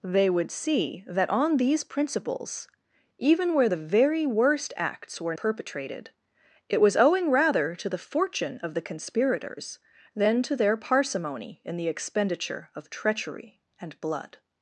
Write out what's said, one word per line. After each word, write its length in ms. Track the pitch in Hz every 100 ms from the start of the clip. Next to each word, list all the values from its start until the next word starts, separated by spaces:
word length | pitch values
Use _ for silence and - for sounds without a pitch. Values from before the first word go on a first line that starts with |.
They 260 | 185 185 196
would 200 | 175 170
see 560 | - - 294 156 - 196
that 220 | 180 180
on 280 | 220 311 285
these 260 | 247 311
principles, 840 | - - 294 - - - - - - _ _ _ _ _
even 340 | 262 320 349
where 160 | 311 233
the 80 | 170
very 480 | 156 208 277 320
worst 480 | 302 214 254 294 -
acts 460 | - 170 - - -
were 140 | 165 160
perpetrated, 720 | 220 220 - 143 135 - - _ _ _ _ _ _
it 140 | 185
was 140 | 208 202
owing 340 | 262 370 339
rather 460 | 254 320 202 147 175
to 140 | 196
the 100 | 175
fortune 580 | - 302 359 - 151 -
of 120 | 165
the 80 | 165
conspirators 960 | 160 160 - 226 269 190 - - - - _ _ _ 214
than 260 | 208 233
to 140 | 254 269
their 200 | 208 220
parsimony 840 | - 262 277 185 156 127 95 -
in 120 | - 170
the 120 | 165
expenditure 840 | 160 - 208 202 170 - 139 156
of 160 | - -
treachery 720 | - 214 214 - - - _ _ _
and 180 | 165 -
blood. 380 | 160 151 - - _ _